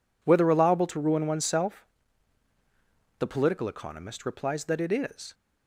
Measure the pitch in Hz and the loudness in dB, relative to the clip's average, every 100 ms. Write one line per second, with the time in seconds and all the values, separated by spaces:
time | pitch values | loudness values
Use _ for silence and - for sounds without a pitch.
0 | _ _ - 170 165 160 165 175 175 156 | _ _ 4 6 6 6 4 4 0 0
1 | 151 156 156 156 - 160 190 - _ _ | 0 0 0 -2 -2 -2 -2 -6 _ _
2 | _ _ _ _ _ _ _ _ _ _ | _ _ _ _ _ _ _ _ _ _
3 | _ _ 127 139 147 180 107 - 80 78 | _ _ -6 0 0 0 -6 -6 -12 -12
4 | 92 - 127 - 135 151 - 160 165 226 | -14 -10 -10 -6 -6 -6 -4 -4 -2 -4
5 | - - - - _ _ | -4 -10 -20 -20 _ _